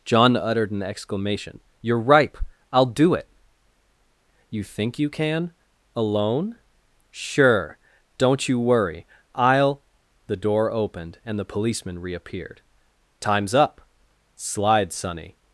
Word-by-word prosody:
John 120 Hz, +1 st, +6 dB
uttered 115 Hz, -3 st, -1 dB
an 100 Hz, -1 st, -5 dB
exclamation. 100 Hz, +1 st, -6 dB, 0.2 s
"You're 115 Hz, 0 st, 0 dB
ripe! 145 Hz, +3 st, +5 dB, 0.3 s
I'll 130 Hz, 0 st, +6 dB
do 120 Hz, -4 st, +3 dB
it." -, -, -4 dB, 1.2 s
"You 105 Hz, -2 st, -6 dB
think 105 Hz, +5 st, -6 dB
you 150 Hz, 0 st, 0 dB
can? 160 Hz, +3 st, -3 dB, 0.4 s
Alone?" 115 Hz, -, -1 dB, 0.5 s
"Sure! -, -, +2 dB, 0.4 s
Don't 135 Hz, +1 st, +2 dB
you 125 Hz, -3 st, +1 dB
worry. 120 Hz, -1 st, +1 dB, 0.3 s
I'll" 140 Hz, +3 st, +3 dB, 0.4 s
The -, -, -4 dB
door 105 Hz, +3 st, 0 dB
opened 90 Hz, -7 st, -6 dB
and 105 Hz, -2 st, -5 dB
the -, -, -5 dB
policeman 105 Hz, -3 st, -4 dB
reappeared. 90 Hz, 0 st, -11 dB, 0.6 s
"Time's 105 Hz, -1 st, 0 dB
up. -, -, +3 dB, 0.5 s
Slide, 105 Hz, -3 st, +1 dB
sonny." 85 Hz, -4 st, -8 dB
110 Hz, 115 wpm, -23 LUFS, 105-125 Hz, 1.2 s, John